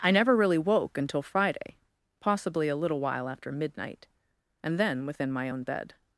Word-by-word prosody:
I 180 - +6
never 230 +7 +7
really 200 -6 +5
woke 200 +2 +2
until 140 +1 -1
Friday, 200 - -1 0.4
possibly 190 -6 0
a 145 - 0
little 155 -1 -1
while 130 -2 -2
after 130 - -9
midnight, 150 0 -6 0.6
and 160 +2 -2
then 135 -12 +1
within 140 -2 -4
my 130 0 -3
own 130 0 -5
bed. - - -6
155 Hz, 175 wpm, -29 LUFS, 140-195 Hz, 0.6 s, never